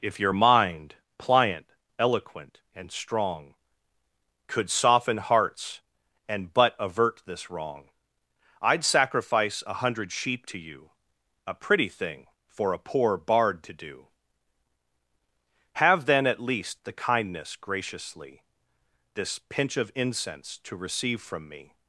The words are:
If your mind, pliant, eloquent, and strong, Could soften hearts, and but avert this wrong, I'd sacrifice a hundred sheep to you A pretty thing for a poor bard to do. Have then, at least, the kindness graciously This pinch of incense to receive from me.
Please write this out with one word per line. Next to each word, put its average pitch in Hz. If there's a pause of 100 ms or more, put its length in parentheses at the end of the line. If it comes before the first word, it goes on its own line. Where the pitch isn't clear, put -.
If 104
your 101
mind, 95 (220)
pliant, 113 (240)
eloquent, 117 (140)
and 92
strong, 85 (920)
Could 107
soften 120
hearts, - (460)
and 95
but 123
avert 110
this 90
wrong, 76 (720)
I'd 147
sacrifice 120
a 104
hundred 110
sheep 123
to 98
you 78 (540)
A 92
pretty 165
thing 78 (200)
for 98
a 85
poor 110
bard 107
to 90
do. 69 (1700)
Have 165
then, 139
at 120
least, 120
the 113
kindness 98
graciously 85 (720)
This -
pinch -
of 117
incense 117
to 95
receive 107
from 80
me. 71 (140)